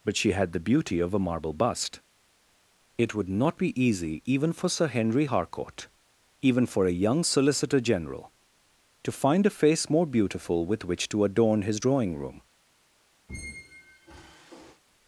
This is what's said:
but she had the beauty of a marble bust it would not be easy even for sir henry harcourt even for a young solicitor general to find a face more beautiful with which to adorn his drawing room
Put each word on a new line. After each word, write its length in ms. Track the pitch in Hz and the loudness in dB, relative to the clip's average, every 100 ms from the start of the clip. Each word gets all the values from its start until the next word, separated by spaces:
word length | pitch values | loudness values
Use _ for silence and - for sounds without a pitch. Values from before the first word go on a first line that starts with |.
but 140 | - 98 | -2 0
she 140 | 107 | 0
had 200 | 92 92 | 2 0
the 80 | 87 | -2
beauty 400 | 85 143 - 87 | 0 0 2 -2
of 140 | 87 | 0
a 60 | 101 | 0
marble 340 | 90 82 80 | -2 -2 -6
bust 480 | 78 117 87 - - _ _ _ _ _ _ _ _ _ - | 0 0 0 -6 -10 _ _ _ _ _ _ _ _ _ -2
it 180 | 117 | -2
would 140 | 107 92 | 0 -2
not 280 | 98 143 - | 0 0 0
be 220 | 180 - | -4 2
easy 400 | 127 95 82 78 | 0 0 -4 -6
even 280 | - 135 156 | -2 0 0
for 160 | 165 180 | -2 -4
sir 180 | - 160 | -2 -2
henry 380 | 117 113 120 | 0 0 0
harcourt 680 | 147 110 85 - - - - _ _ _ _ _ | 0 0 -2 -8 -10 -12 -20 _ _ _ _ _
even 260 | 131 123 120 | 2 4 2
for 180 | 110 | 2
a 160 | 92 87 | 2 2
young 220 | 104 147 | 2 2
solicitor 580 | 170 147 139 139 143 139 | 2 2 2 2 0 0
general 520 | 117 98 76 65 - _ _ _ _ _ _ _ | 2 -2 -2 -10 -14 _ _ _ _ _ _ _
to 80 | - | -8
find 340 | - 139 175 202 | 0 2 4 2
a 40 | |
face 400 | - 151 160 - | 4 4 4 2
more 160 | 151 165 | 0 2
beautiful 600 | 123 95 90 - 85 85 | 2 0 -2 -2 -2 0
with 180 | 107 | -4
which 240 | 90 87 - | -4 -4 -2
to 140 | 107 | 0
adorn 380 | 101 98 113 107 | 2 4 4 2
his 180 | 101 107 | 0 -2
drawing 380 | 127 135 101 73 | 0 0 -2 -4
room 240 | 67 73 _ _ _ _ _ _ _ _ _ - 1077 1047 - - _ _ - 311 311 - - - - _ _ _ | -8 -12 _ _ _ _ _ _ _ _ _ -14 -14 -16 -20 -20 _ _ -20 -20 -20 -20 -20 -20 -20 _ _ _